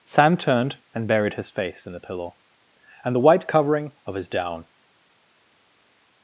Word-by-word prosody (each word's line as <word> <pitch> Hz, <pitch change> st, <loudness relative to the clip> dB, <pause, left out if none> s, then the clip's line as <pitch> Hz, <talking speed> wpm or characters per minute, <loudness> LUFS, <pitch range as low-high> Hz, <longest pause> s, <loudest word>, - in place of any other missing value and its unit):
Sam 150 Hz, +4 st, +5 dB
turned 135 Hz, -6 st, 0 dB, 0.2 s
and 115 Hz, -1 st, -4 dB
buried 105 Hz, -2 st, +1 dB
his -, -, -6 dB
face -, -, -6 dB
in -, -, -13 dB
the 85 Hz, -, -12 dB
pillow 90 Hz, -1 st, -10 dB, 0.7 s
and 125 Hz, 0 st, -1 dB
the -, -, +3 dB
white 160 Hz, +8 st, +6 dB
covering 150 Hz, -1 st, +2 dB, 0.2 s
of 100 Hz, -, -8 dB
his 95 Hz, -2 st, -7 dB
down. 85 Hz, -2 st, -5 dB
120 Hz, 155 wpm, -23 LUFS, 90-150 Hz, 0.7 s, white